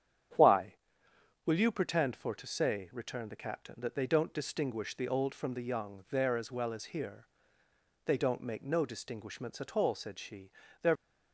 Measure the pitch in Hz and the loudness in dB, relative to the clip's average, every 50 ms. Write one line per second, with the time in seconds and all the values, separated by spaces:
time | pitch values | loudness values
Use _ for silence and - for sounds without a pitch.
0 | _ _ _ _ _ _ - - 156 123 101 95 92 107 - _ _ _ _ _ | _ _ _ _ _ _ 6 10 10 10 10 8 4 -6 -16 _ _ _ _ _
1 | _ _ _ _ _ _ _ _ _ - 160 170 220 240 233 - 180 - - 170 | _ _ _ _ _ _ _ _ _ 0 2 4 4 2 2 0 -2 2 2 2
2 | 147 127 117 - - 127 104 - - - - - 165 131 107 101 95 87 - 123 | 2 2 -2 -4 -6 -6 -6 -6 -10 -10 -2 0 2 2 2 -2 -4 -8 -10 -10
3 | - - - 123 113 107 - - - 117 - - _ - - - 123 117 - 143 | -8 -6 -6 -6 -6 -6 -10 -8 -6 -8 -8 -8 _ -16 -10 -6 -6 -4 -2 -2
4 | 131 127 160 151 160 - _ 151 139 - - - 151 131 110 110 101 - - - | 2 4 4 4 4 2 _ -6 -6 -4 -2 -2 -2 0 -2 -2 -4 -4 -4 -4
5 | 127 123 131 135 135 135 - - - 131 123 127 123 120 123 113 104 101 101 98 | -4 -2 0 0 0 -2 -4 -4 -4 -4 -4 -4 -4 -2 -2 -4 -4 -6 -12 -16
6 | 92 _ - 135 131 131 120 117 113 - 135 123 120 117 113 107 - - - 165 | -10 _ 0 2 2 2 2 0 -2 -4 -4 -4 -2 -2 -4 -6 -8 -8 -6 -6
7 | 127 101 101 107 - _ _ _ _ _ _ _ _ _ _ _ _ _ _ _ | -6 -6 -8 -14 -20 _ _ _ _ _ _ _ _ _ _ _ _ _ _ _
8 | _ - 147 120 143 131 123 - - 123 110 - - 135 156 170 151 117 117 - | _ -2 0 2 2 0 0 -2 -4 -6 -8 -6 -4 -2 0 0 0 -2 -4 -12
9 | - - 123 107 101 101 - - 131 117 - - - - - 220 190 135 104 - | -8 -8 -10 -8 -8 -12 -10 -8 -10 -10 -8 -10 -12 -2 0 0 2 2 0 -2
10 | - 107 95 - - - 107 98 95 95 _ - - - - _ - 170 160 - | -8 -12 -10 -12 -12 -12 -12 -14 -14 -18 _ -20 -20 -20 -20 _ 2 2 2 2
11 | _ _ _ _ _ _ | _ _ _ _ _ _